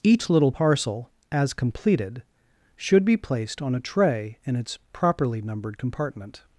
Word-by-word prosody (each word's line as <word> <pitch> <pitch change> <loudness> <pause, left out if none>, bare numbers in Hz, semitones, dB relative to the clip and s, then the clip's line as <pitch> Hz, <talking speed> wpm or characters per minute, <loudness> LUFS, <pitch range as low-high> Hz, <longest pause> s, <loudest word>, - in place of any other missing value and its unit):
Each 220 -2 +5
little 150 -5 +6
parcel, 130 -6 0 0.2
as 140 -3 +1
completed, 125 - -1 0.5
should 195 0 +4
be 225 +2 +4
placed 125 - -5
on 130 -2 -1
a 125 - -3
tray 120 - 0
in 130 - -2
its 120 -1 -5 0.2
properly 140 -10 0
numbered 110 0 -8
compartment. 125 -4 -7
130 Hz, 145 wpm, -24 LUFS, 110-160 Hz, 0.5 s, little